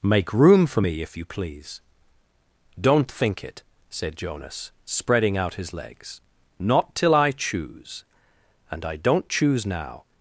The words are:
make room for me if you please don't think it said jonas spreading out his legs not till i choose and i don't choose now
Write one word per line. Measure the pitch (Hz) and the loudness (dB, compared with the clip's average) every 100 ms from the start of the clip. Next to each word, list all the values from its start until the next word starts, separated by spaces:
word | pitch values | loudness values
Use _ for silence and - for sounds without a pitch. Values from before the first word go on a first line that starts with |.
make | 101 104 90 | 4 2 2
room | 110 156 196 170 | 6 8 8 6
for | - | 2
me | 95 78 | 0 -2
if | 78 | -8
you | 85 | -10
please | 85 - 87 73 - - _ _ _ _ _ _ _ _ _ - | -10 -8 -8 -10 -16 -20 _ _ _ _ _ _ _ _ _ 0
don't | 127 151 139 | 4 4 2
think | - 117 98 | 0 -2 -2
it | - - _ _ _ | -10 -16 _ _ _
said | - 80 | -8 -8
jonas | 76 87 73 67 - - _ | -6 -10 -10 -12 -14 -14 _
spreading | - - - 120 107 98 | -8 -6 2 4 4 2
out | 87 | -2
his | - 85 | -4 -10
legs | 85 57 - - - _ _ _ _ | -10 -12 -16 -20 -20 _ _ _ _
not | 95 135 - | 2 2 2
till | - 175 | -2 2
i | 151 143 | 4 2
choose | 139 - 90 67 67 - - _ _ _ _ _ _ _ | -2 -6 -6 -8 -14 -16 -18 _ _ _ _ _ _ _
and | 80 | -10
i | 82 78 | -8 -2
don't | 101 170 - | 0 0 -2
choose | - 147 131 | 0 0 0
now | 101 87 69 60 _ _ | -2 -6 -8 -14 _ _